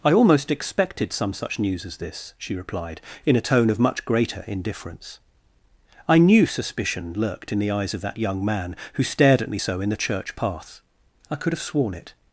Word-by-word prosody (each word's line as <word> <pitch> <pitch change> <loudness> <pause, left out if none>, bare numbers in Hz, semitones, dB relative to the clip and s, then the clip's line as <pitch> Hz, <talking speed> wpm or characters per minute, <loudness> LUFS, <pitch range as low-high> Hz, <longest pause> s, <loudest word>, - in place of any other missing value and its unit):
'I 150 - +5
almost 160 - +6
expected 185 +5 -2
some 100 -3 -2
such - - -6
news 95 -4 -2
as - - -10
this,' - - -10
she - - -6
replied, 85 -3 -8 0.2
in - - +5
a 120 - 0
tone 120 -5 +4
of 110 - 0
much 125 +1 +2
greater 115 -1 0
indifference. 95 -4 -9 0.9
'I 160 - +7
knew 190 +7 +8
suspicion 85 -1 -4
lurked 105 -1 -4
in 105 - 0
the 105 0 -1
eyes 100 -2 -2
of - - -6
that 100 +2 -6
young 95 -4 -3
man 100 -4 -3 0.2
who 135 - 0
stared 135 -3 +5
at - - -8
me 100 - -5
so 95 -1 -3
in 100 - -2
the 105 - -1
church - - -4
path: - - -6 0.5
I - - -3
could 165 - -3
have 165 - -4
sworn 130 -11 -1
it. 85 - -15
110 Hz, 205 wpm, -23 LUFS, 95-140 Hz, 0.9 s, knew